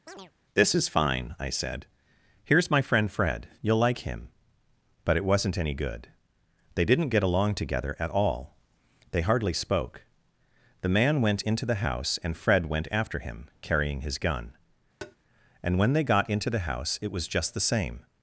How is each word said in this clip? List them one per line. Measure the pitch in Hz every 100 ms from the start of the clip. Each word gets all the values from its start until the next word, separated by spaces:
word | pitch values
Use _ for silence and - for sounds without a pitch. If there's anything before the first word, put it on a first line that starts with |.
| - 370 185 _ _
'This | - -
is | 175 -
fine!' | 82 76 64 62 -
I | 69
said | - 64 64 - _ _ _ _ _
'Here's | - 156 -
my | 147
friend | - 117 104
Fred. | - 90 58 - _
You'll | 104 110
like | 120 123
him.' | - 58 53 _ _ _ _ _ _ _
But | - 82
it |
wasn't | 98 101 101 90
any | 78
good. | 69 69 57 - _ _ _ _ _ _
They | -
didn't | 85 135 156
get | 110
along | 95 90 104
together | 95 87 65 67 -
at | 80
all. | 95 101 62 67 _ _ _ _ _ _
They | 87
hardly | 85 120 101
spoke. | - - 92 62 - _ _ _ _ _ _ _ _
The | 92
man | 95 127 151
went | 110 101
into | 107 113 107
the | 107
house, | 82 60 65 -
and | 82 82
Fred | - 95 78
went | 78 -
after | 107 110 69
him, | 64 57 65 _
carrying | - 78 73 69
his | 71 69
gun. | 87 67 55 - _ _ _ _ - _ _ _ _ _
And | 90 90
when | 107
they | 151
got | 139 101 101
into | 104 -
the | 110
house | 85 62 71 -
it | 104
was | 95 78
just | 90 -
the | 107
same. | - 117 78 58 - _